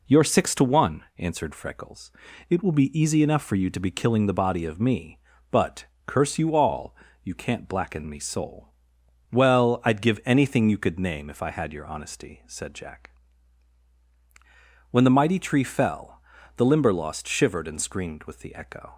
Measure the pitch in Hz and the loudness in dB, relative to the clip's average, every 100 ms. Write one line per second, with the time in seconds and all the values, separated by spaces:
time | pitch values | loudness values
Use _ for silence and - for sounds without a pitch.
0 | _ 143 147 - - - 131 147 107 76 | _ 6 6 2 0 0 2 4 2 -2
1 | - - 90 - 80 - 78 - - - | -16 -8 -6 -6 -10 -10 -14 -12 -18 -18
2 | - _ - - - 175 196 147 135 160 | -20 _ -20 -20 -4 -2 2 2 2 2
3 | 151 156 147 147 - 98 92 95 92 - | 2 2 2 0 0 -2 -2 -2 -6 -2
4 | 120 110 101 95 95 90 80 80 120 120 | 0 2 2 0 -2 -2 -6 -2 -2 -2
5 | - - _ _ _ 117 - - - _ | -6 -20 _ _ _ 0 0 -6 -20 _
6 | - 127 143 - 160 156 127 67 - _ | -4 0 0 0 0 2 0 -2 -10 _
7 | - _ 98 90 - 120 - 95 85 - | -20 _ -12 -8 -4 -6 -4 -6 -4 -8
8 | 76 73 - 98 - - - _ _ _ | -10 -12 -8 -6 -8 -12 -20 _ _ _
9 | _ _ _ 117 131 127 120 120 117 104 | _ _ _ 2 4 4 2 2 0 2
10 | 113 104 - 123 139 120 110 101 95 82 | 0 0 2 4 4 2 2 2 -2 -2
11 | 92 76 73 - 80 90 78 76 76 78 | -4 -6 -10 -10 -8 -6 -8 -10 -12 -12
12 | 71 - - - _ - 71 - - - | -12 -16 -18 -20 _ -14 -14 -12 -18 -18
13 | - _ _ _ _ _ _ _ _ _ | -20 _ _ _ _ _ _ _ _ _
14 | _ _ _ _ _ _ _ _ _ 123 | _ _ _ _ _ _ _ _ _ 4
15 | 127 131 151 185 - 147 123 - 117 76 | 6 6 4 0 0 0 0 -2 -2 -2
16 | - - _ - - - 127 156 127 90 | -14 -20 _ -20 -20 0 4 4 4 2
17 | 78 - - - 135 90 78 76 - 98 | -4 -8 -8 0 0 0 -8 -8 -8 -6
18 | 90 76 - - - - - - - | -8 -10 -16 -16 -16 -16 -16 -18 -18